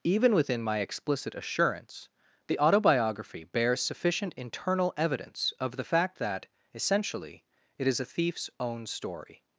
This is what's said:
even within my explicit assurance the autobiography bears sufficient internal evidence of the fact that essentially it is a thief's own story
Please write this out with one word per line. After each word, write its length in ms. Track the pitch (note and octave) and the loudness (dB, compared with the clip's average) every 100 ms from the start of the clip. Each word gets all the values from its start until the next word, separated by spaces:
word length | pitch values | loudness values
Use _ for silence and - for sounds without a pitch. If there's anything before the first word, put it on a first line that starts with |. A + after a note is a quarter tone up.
even 300 | E3+ G#3 B3 | 2 4 6
within 280 | G3+ C#3 A#2+ | 4 2 0
my 180 | A2+ G#2+ | 0 -2
explicit 560 | G2+ - - C#3 - | -2 -4 -2 -2 -4
assurance 720 | - - - D#3+ F2+ A2 - - _ _ _ - | -8 -6 0 0 0 -12 -18 -20 _ _ _ -6
the 100 | B2+ | 2
autobiography 840 | D3+ G3+ G3 C3+ A2+ A2 G#2 F2 | 4 6 6 6 2 -2 -8 -12
bears 380 | D#2+ A#2 A#2+ B2 | -4 2 2 2
sufficient 520 | - - F3 E3+ F#3+ | -2 0 0 0 -4
internal 580 | - B2 - - F#3 F3+ - | -6 -10 -6 -2 0 0 0
evidence 560 | D#3+ C#3 - - - - | 0 0 -6 -4 -4 -2
of 180 | C3 B2 | -4 -4
the 60 | |
fact 340 | B2 E3 F#3 - | 0 2 0 -2
that 300 | A2 F#2+ - _ _ | -4 -4 -8 _ _
essentially 720 | A2+ - G#2+ G#2+ G#2 D#2 F2 _ _ _ - | -6 0 0 0 -6 -8 -14 _ _ _ -2
it 80 | C3 | 0
is 140 | B2 | 0
a 60 | B2 | -4
thief's 440 | - E3+ - - _ | -2 -2 -2 -12 _
own 260 | B2 A#2 A2+ | -6 -6 -8
story 580 | - G2+ E2+ - - _ | -8 -8 -8 -12 -20 _